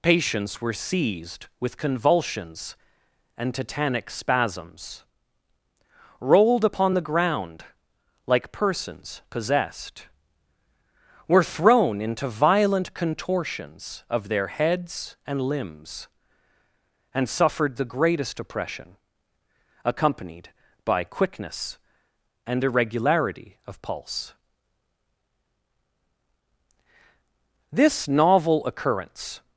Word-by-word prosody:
Patients 150 - +2
were 115 0 -3
seized 95 - -4
with 125 0 -4
convulsions 130 - 0 0.6
and 125 +2 -3
tetanic 130 -3 -3
spasms, 105 -10 -3 1.2
rolled 215 - +6
upon 190 -3 +3
the 185 - +2
ground 150 - -1 0.6
like 125 -1 +2
persons 195 -5 -4
possessed, - - -2 1.2
were 185 +3 +8
thrown 180 - +4
into 115 +5 -4
violent 185 - +3
contortions 170 0 -5
of 115 -4 -3
their 100 -3 0
heads 165 +2 -2
and 140 -2 -3
limbs, 95 - -6 1.0
and 130 -1 0
suffered 150 0 +1
the 125 -1 -5
greatest 165 -5 +1
oppression, - - -8 0.9
accompanied 120 - -2 0.3
by - - +1
quickness - - -4 0.7
and 125 +2 -2
irregularity 125 +4 0
of - - -15
pulse. - - -7 3.4
This 285 - +4
novel 160 +1 +5
occurrence - - -4
140 Hz, 80 wpm, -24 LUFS, 115-170 Hz, 3.4 s, were